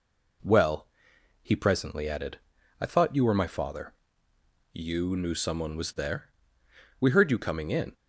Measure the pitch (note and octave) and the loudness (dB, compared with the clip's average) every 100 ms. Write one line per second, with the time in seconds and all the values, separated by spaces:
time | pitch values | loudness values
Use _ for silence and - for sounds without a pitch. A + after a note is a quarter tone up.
0 | _ _ _ _ - G#2 D#2 D2+ _ _ | _ _ _ _ 4 4 4 -2 _ _
1 | _ _ _ _ - G#2+ G2+ F2+ D2+ D2+ | _ _ _ _ -2 2 2 2 -2 -6
2 | D2+ D2 C#2+ - _ _ _ _ - - | -6 -4 -8 -12 _ _ _ _ -2 2
3 | E3+ C#3 A#2+ G2+ F2 - C#2 D2 - _ | 2 2 2 2 0 -4 -6 -8 -14 _
4 | _ _ _ _ _ _ _ - E2 E2+ | _ _ _ _ _ _ _ -10 -4 -2
5 | F2+ F#2 F2 D#2+ - E2 D#2 D#2 E2 - | -2 -2 -2 -2 -2 -2 -6 -6 -6 -4
6 | D2 E2 - _ _ _ _ - - _ | -6 -6 -10 _ _ _ _ -20 -20 _
7 | C3 D#3 F3+ A2+ - D#2 D#2 D#3+ - - | 4 4 4 2 0 -4 -2 -4 -4 -12